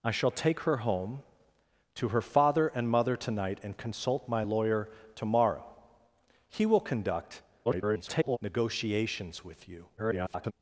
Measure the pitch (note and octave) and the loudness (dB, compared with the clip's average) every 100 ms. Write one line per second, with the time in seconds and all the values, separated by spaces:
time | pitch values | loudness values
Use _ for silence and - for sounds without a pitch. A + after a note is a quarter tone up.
0 | A#2 G#2+ C3 - D#3+ D#3+ - C3+ A2+ F#2 | -2 2 0 2 0 2 0 0 0 0
1 | F#2+ C3+ - _ _ _ _ _ _ - | -2 -8 -14 _ _ _ _ _ _ -4
2 | A#2 A2+ - C#3+ D3 D3+ D#3 B2 A#2+ A#2+ | 0 0 4 6 6 4 2 0 2 4
3 | A#2+ B2 - G#2+ F#2+ G2+ G#2 - A#2+ - | 4 0 -2 -2 -2 -4 -8 -8 -8 -4
4 | - C#3 - A2+ G#2 A2 A2 G#2+ G#2 - | -2 -2 -2 -2 0 0 2 0 -2 -14
5 | - - A2 A#2 A2+ C#2+ - - - _ | -20 -8 0 4 4 2 -10 -20 -20 _
6 | _ _ _ _ _ - G#3+ G#3+ - A#2+ | _ _ _ _ _ -2 4 4 2 -2
7 | G2 E2+ - - _ _ - F#2 G#2 G#2+ | 0 -2 -6 -20 _ _ -2 0 0 -2
8 | - - D3+ B2 G#2 A#2 A2+ - A2 G#2 | -2 -2 0 -2 -2 0 0 -2 0 0
9 | A2 - F2+ - F2+ - - E2+ F2 - | 0 -4 -10 -12 -16 -18 -16 -16 -18 -6
10 | A2 G2 F#2 F2+ A2 - | -4 -2 -4 -4 -6 -6